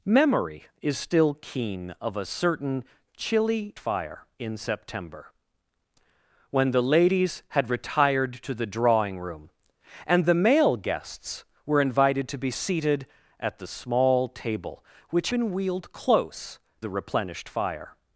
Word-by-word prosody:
Memory 215 - +3 0.2
is 145 -3 -1
still 160 -4 +3
keen 105 -11 -6
of 110 -3 -4
a 100 - -3
certain 140 - -1 0.3
chilly 220 -1 0
fire - - -5
in 110 -1 -6
September, 100 -8 -7 1.2
when 135 -1 +3
the 125 -1 +3
ladies 175 +6 +4
had 135 -4 0
retired 135 0 +2
to 135 - -4
the 115 -1 -4
drawing 110 -3 +2
room, 85 -4 -10 0.6
and 175 +1 +4
the 175 - +6
male 240 - +5
guests 100 - -6 0.2
were 150 0 +4
invited 135 0 +3
to 140 - -5
be 130 0 -3
seated 150 -2 0 0.3
at - - -4
the - - -11
small 130 +1 +2
table 110 -3 -7 0.2
which 175 +5 +1
been 240 -4 0
wheeled 185 -1 -3
close - - 0 0.2
the - - -6
replenished - - -4
fire. - - -5
135 Hz, 130 wpm, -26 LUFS, 115-175 Hz, 1.2 s, the